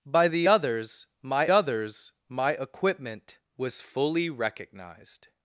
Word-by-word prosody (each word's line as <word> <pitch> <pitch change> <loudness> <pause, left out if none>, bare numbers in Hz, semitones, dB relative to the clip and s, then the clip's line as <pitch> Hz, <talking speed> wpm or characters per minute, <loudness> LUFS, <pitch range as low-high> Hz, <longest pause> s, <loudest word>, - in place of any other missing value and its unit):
By 165 +4 +5
the 170 +2 +2
others 115 - +2
my 135 +2 0
others 110 - +1
my 130 +1 0
equipment 135 - -5 0.2
was 130 -1 -5
fully 160 +5 -1
recognized. 105 - -9
135 Hz, 110 wpm, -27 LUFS, 115-170 Hz, 0.2 s, By